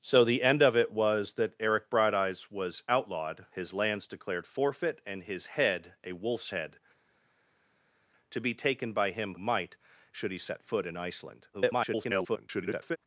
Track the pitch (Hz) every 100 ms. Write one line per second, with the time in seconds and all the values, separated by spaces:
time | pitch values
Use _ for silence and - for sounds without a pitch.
0 | - 131 117 127 127 143 139 117 113 107
1 | 107 107 101 - 107 _ 110 107 _ 117
2 | 110 101 95 92 - 101 92 85 - 123
3 | 101 85 78 82 - - 85 95 107 104
4 | - 92 - 87 85 - 139 135 170 -
5 | - 98 90 92 - - 123 90 87 _
6 | 92 90 107 117 - 92 76 - _ _
7 | _ _ _ _ _ _ _ _ _ _
8 | _ _ _ 127 120 117 139 131 117 107
9 | 101 92 104 87 107 110 85 - _ -
10 | _ - 107 92 - - - 110 85 85
11 | 90 - - - _ 101 117 123 117 107
12 | 98 95 90 - - 104 90 - - 165